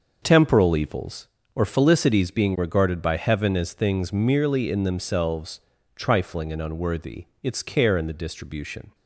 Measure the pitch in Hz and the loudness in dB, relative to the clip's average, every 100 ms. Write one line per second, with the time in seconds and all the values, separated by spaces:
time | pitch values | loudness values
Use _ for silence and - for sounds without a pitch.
0 | _ _ - 160 156 120 90 78 76 67 | _ _ 4 6 8 6 6 2 -2 -6
1 | - - - _ _ - 104 - 143 170 | -10 -14 -20 _ _ -4 -2 2 4 4
2 | 147 107 90 - 101 90 85 98 95 87 | 4 2 2 0 0 0 0 2 2 0
3 | 82 82 - 107 104 95 85 - 104 95 | -2 -2 0 0 2 0 -2 -2 -2 0
4 | 90 101 117 143 147 139 110 101 95 90 | -2 0 2 2 0 -2 -2 -2 -2 -2
5 | - 92 82 80 80 - _ _ _ - | -4 -2 -2 -4 -8 -18 _ _ _ -10
6 | - 107 - 85 78 80 78 80 87 82 | 0 0 0 -8 -6 -6 -6 -4 -4 -4
7 | 78 57 - _ 135 - - 156 113 92 | -8 -14 -18 _ -8 -8 -4 0 2 2
8 | 80 78 80 - 73 76 73 - - _ | -2 -6 -10 -10 -12 -12 -12 -14 -18 _